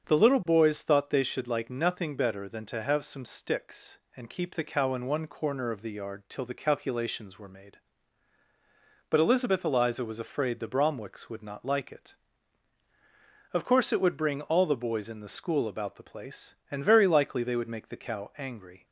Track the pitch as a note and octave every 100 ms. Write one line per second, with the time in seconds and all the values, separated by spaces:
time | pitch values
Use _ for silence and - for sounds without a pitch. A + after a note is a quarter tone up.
0 | - D#3 A3+ C4+ F3 E3 D#3 D3 - C#3+
1 | C#3+ C#3 C3 - A#2 A#2 A2+ B2+ E3+ F3
2 | D#3+ C3+ B2 G2+ G2 A2 A2 A#2 A2+ D3
3 | C#3+ C#3 B2 - - C3+ - - - -
4 | _ - A#2 - F3 - D3+ D3 C3+ B2+
5 | B2+ D3+ D#3+ - D3+ C#3 A#2+ G#2 A2 G#2
6 | G2 G2+ _ - B2 B2 - C#3+ C#3+ A#2+
7 | A#2 - G2+ F#2+ G2+ F#2+ G2+ - _ _
8 | _ _ _ _ _ _ _ _ _ _
9 | _ D3+ E3+ B3+ A3+ F#3 D#3+ C3 B2 A#2+
10 | A2+ A2 A2+ - C3 A2+ A2+ C3 D3+ C#3
11 | G#2 - - A2 G#2 G#2 B2+ C#3 - -
12 | - - _ _ _ _ _ _ _ _
13 | _ _ _ _ _ E3+ - B3+ A#3+ G3+
14 | F3+ C#3 D#3 C#3 D3 E3 F3+ B2+ A#2 A2+
15 | G#2+ A2 G#2 - - D#3 A2+ G2 G#2 -
16 | - A2 A#2+ - - - _ C#3 D3 A3
17 | F#3+ D#3 C#3+ B2+ A#2+ A#2+ A2+ A2+ - A2+
18 | - G#2+ G#2 - C3+ A2+ F#2 F#2+ _